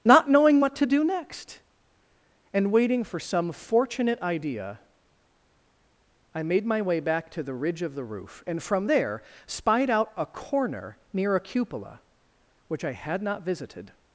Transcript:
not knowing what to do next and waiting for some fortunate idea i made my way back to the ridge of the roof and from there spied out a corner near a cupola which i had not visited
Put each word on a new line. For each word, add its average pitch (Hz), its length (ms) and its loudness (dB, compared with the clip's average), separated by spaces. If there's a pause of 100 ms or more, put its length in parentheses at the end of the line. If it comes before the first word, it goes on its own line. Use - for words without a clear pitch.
not 247 260 8
knowing 285 320 8
what 277 160 2
to 285 100 2
do 285 180 2
next - 560 -6 (920)
and 196 180 2
waiting 233 320 2
for 175 160 -8
some 170 320 -2
fortunate 233 720 0
idea 139 580 -6 (1500)
i 160 80 -6
made 180 240 0
my 220 140 0
way 180 200 0
back 160 320 -2
to 156 120 -6
the 131 100 -6
ridge 160 280 -4
of 147 140 -6
the 139 80 -6
roof 101 420 -12
and 165 160 -6
from 196 260 -2
there 135 380 0 (240)
spied 247 420 0
out 220 260 0
a - 100 -4
corner 127 720 -6 (160)
near 196 220 0
a 180 40 0
cupola 120 600 -6 (680)
which 156 160 -6
i 143 80 -4
had 160 300 -6
not 202 220 -6
visited 156 500 -8 (220)